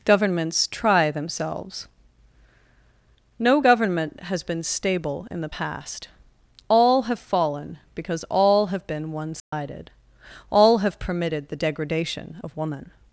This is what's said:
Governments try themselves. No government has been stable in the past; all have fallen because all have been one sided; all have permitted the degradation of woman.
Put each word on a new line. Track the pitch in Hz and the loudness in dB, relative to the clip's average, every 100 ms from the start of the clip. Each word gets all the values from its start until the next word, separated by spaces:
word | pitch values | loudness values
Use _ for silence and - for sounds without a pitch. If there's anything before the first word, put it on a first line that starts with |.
Governments | - 202 202 175 160 - - | 4 2 2 -2 -2 -2 -4
try | - 226 185 156 | -2 2 4 2
themselves. | 147 156 - 160 160 190 - - _ _ _ _ _ _ _ _ _ _ _ _ _ _ _ | -2 -8 -6 -6 -6 -10 -16 -18 _ _ _ _ _ _ _ _ _ _ _ _ _ _ _
No | 233 294 | 2 6
government | 247 240 220 170 160 - | 6 6 4 0 -4 -8
has | 175 185 | -6 -6
been | - 165 | -4 -6
stable | 165 - 196 180 156 143 185 | -4 -4 -2 -2 -2 -6 -8
in | 175 | -8
the | 156 | -6
past; | - 156 139 135 - - _ - _ _ _ _ | -6 -6 -8 -12 -16 -16 _ -20 _ _ _ _
all | 226 240 262 | 6 6 4
have | 226 233 | 2 -6
fallen | - 185 160 143 156 165 _ | 0 0 0 -2 -8 -14 _
because | - 165 165 | -10 -6 -6
all | - 190 196 202 202 | -2 2 4 4 2
have | 185 | -4
been | - 151 156 | -4 -6 -4
one | 156 156 | -6 -6
sided; | 160 _ 151 143 160 165 _ _ _ - - - | -10 _ -8 -8 -12 -16 _ _ _ -20 -20 0
all | 208 220 233 | 6 6 6
have | 202 - | 2 -2
permitted | - 175 170 156 143 | -6 -2 -2 -4 -6
the | 151 | -4
degradation | 160 156 151 160 165 - - 160 | -4 -2 -4 -2 -4 -8 -12 -14
of | 151 - | -12 -8
woman. | 156 139 175 _ _ | -6 -6 -12 _ _